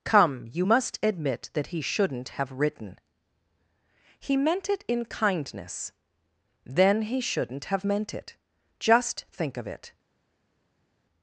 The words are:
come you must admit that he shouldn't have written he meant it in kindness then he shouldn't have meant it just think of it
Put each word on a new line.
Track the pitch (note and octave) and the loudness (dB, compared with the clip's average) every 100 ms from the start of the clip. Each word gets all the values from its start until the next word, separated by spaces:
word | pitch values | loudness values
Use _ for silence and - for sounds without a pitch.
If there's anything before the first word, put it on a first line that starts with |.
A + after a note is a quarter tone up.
come | - G#3+ E3 B2+ A#2 | 6 6 6 2 -6
you | C#3+ | -2
must | F3+ A#3 - - | 4 4 2 0
admit | G#3+ F#3 C#3+ A#2 - | 0 0 -2 -2 -4
that | D3+ C#3 | -4 -4
he | E3+ | -4
shouldn't | - - F#3+ B2 B2+ | -4 0 0 0 -6
have | - C3 | -6 -6
written | C3 D3 - G#2 F#2 _ _ _ _ _ _ _ _ _ _ _ _ | 0 0 0 -14 -14 _ _ _ _ _ _ _ _ _ _ _ _
he | - C4+ | -2 2
meant | C#4+ F#4 - | 2 0 -2
it | G4+ - | -4 0
in | A#3+ | -2
kindness | A#3 - G#3 F3+ C#3 G#2 F2+ - - _ _ _ _ _ _ _ | -2 0 0 0 -4 -8 -12 -12 -12 _ _ _ _ _ _ _
then | - C#3 F#3+ G#3+ | -4 4 4 4
he | G#3+ B3+ | 0 -4
shouldn't | - - B2+ C#3 | -2 -4 -4 -6
have | - G3 | -4 -2
meant | G3+ G3+ G#3+ | 0 -2 -4
it | F#2+ - - _ _ _ _ | -8 -12 -20 _ _ _ _
just | - A#3 - - - | 4 4 4 -10 -14
think | - D3+ B2+ | -6 -4 -4
of | A2 | -8
it | E2 - _ _ _ _ _ _ _ _ _ _ _ _ _ | -10 -14 _ _ _ _ _ _ _ _ _ _ _ _ _